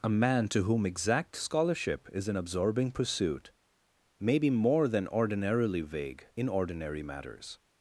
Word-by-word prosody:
A 110 - +1
man 120 +1 +3
to 105 -1 +1
whom 110 +1 +2
exact 95 - 0
scholarship 160 +1 -1
is 95 +2 -4
an 100 - -1
absorbing 95 +8 0
pursuit 130 -1 -2 0.7
may 120 +9 +3
be 150 -2 +3
more 130 +5 +4
than 105 -4 -1
ordinarily 105 -2 +1
vague 75 -4 -8
in 125 +3 -1
ordinary 80 -5 -3
matters. 70 -1 -11
105 Hz, 145 wpm, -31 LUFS, 90-120 Hz, 0.7 s, more